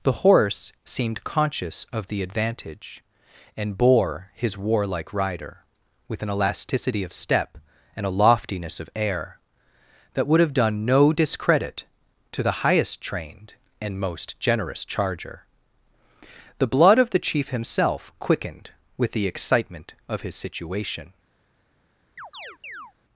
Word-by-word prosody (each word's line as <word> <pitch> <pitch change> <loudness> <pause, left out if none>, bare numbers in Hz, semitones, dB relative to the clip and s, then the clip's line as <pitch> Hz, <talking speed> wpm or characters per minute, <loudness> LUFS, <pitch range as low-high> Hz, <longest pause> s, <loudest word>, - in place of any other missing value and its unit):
The 130 -4 -1
horse 190 - +5
seemed 115 -4 0
conscious 150 - -1
of 110 -4 -5
the 100 -2 -4
advantage, 110 -4 -6 0.5
and 105 -2 -5
bore 100 -8 +3
his 110 -4 -4
warlike 100 -5 -2
rider, 95 -3 -5 0.4
with - - -7
an 105 - -5
elasticity 100 +3 0
of 90 - -9
step - - +1 0.4
and 110 - -7
a 95 -1 -3
loftiness 100 -5 +2
of 80 - -10
air, 100 -7 -4 0.8
that - - -1
would 160 +2 +4
have 160 -5 +3
done 110 -4 +1
no 140 +5 +5
discredit 160 -1 +1 0.5
to - - -4
the - - -1
highest - - +2
trained 85 +7 -9 0.3
and 105 -3 -6
most 95 -4 -6
generous - - -1
charger. - - -5 1.1
The 135 - +1
blood 170 - +7
of 250 -2 +4
the 185 - +2
chief 145 -5 -2
himself 120 -4 +1
quickened - - -3 0.3
with 120 -3 -1
the 105 -4 -1
excitement 90 - +1 0.2
of - - -5
his - - -2
situation. 90 -1 -3
105 Hz, 125 wpm, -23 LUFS, 95-130 Hz, 1.1 s, blood